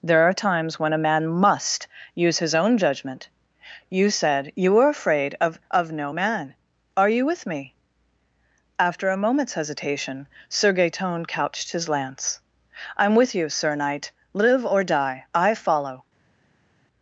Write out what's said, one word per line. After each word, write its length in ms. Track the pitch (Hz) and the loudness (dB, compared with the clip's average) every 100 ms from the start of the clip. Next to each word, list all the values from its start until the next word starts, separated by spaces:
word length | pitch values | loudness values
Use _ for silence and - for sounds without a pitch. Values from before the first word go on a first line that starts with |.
There 200 | 165 165 | 4 6
are 100 | 165 | 6
times 460 | 190 208 170 160 - | 4 0 0 -2 -4
when 140 | 156 | -2
a 120 | 156 | 0
man 220 | 156 156 160 | 2 0 0
must 580 | 170 202 151 - - - - - | 2 4 2 -4 -6 -10 -20 -14
use 240 | - 170 160 | 0 0 0
his 160 | 165 | 0
own 240 | 160 202 240 | 0 2 2
judgment! 500 | 165 135 135 131 - _ _ _ - - _ | 0 -2 -8 -14 -18 _ _ _ -20 -20 _
You 220 | 185 202 | 0 0
said 460 | 202 156 139 139 | 2 0 0 -2
you 160 | - 185 | 0 4
were 160 | 208 285 | 6 4
afraid 480 | 294 185 151 139 - | 2 0 0 0 -2
of 180 | 170 165 _ | -2 -2 _
of 200 | 185 165 | -2 -2
no 220 | 156 143 | -6 -6
man. 420 | 160 202 220 139 - _ _ _ | -4 -4 -4 -8 -16 _ _ _
Are 140 | - 202 | 0 2
you 160 | 233 | 2
with 220 | 269 339 202 | 0 -4 -6
me?" 280 | 151 139 _ _ _ _ _ _ _ _ _ _ - | -8 -10 _ _ _ _ _ _ _ _ _ _ -2
After 300 | 180 170 190 | -2 0 -2
a 80 | 190 | 0
moment's 380 | 208 277 269 | 0 0 -2
hesitation, 760 | - 151 143 147 143 - 135 139 - - | -6 -6 -6 -4 -4 -6 -10 -14 -20 -8
Sir 240 | - 208 | 0 2
Gaeton 500 | 185 170 - 185 170 | 4 0 0 -4 -4
couched 460 | 165 165 143 - - | -6 -4 -4 -4 -6
his 180 | 175 165 | -6 -2
lance. 520 | 147 131 131 - - _ _ _ - - - | -2 -4 -8 -8 -8 _ _ _ -18 -10 0
"I'm 160 | 208 | 4
with 200 | 220 254 | 4 4
you, 140 | 196 156 | 0 -4
sir 260 | - 156 | -2 -2
knight! 360 | 147 147 143 - _ _ | -2 -4 -4 -10 _ _
Live 320 | 190 226 262 226 | 0 2 2 2
or 180 | 196 | 0
die, 400 | 185 151 135 131 - | 2 0 0 -6 -2
I 220 | 170 190 | 2 2
follow! 500 | 220 - 151 139 131 _ _ _ _ _ _ _ _ _ _ | 2 0 0 -2 -10 _ _ _ _ _ _ _ _ _ _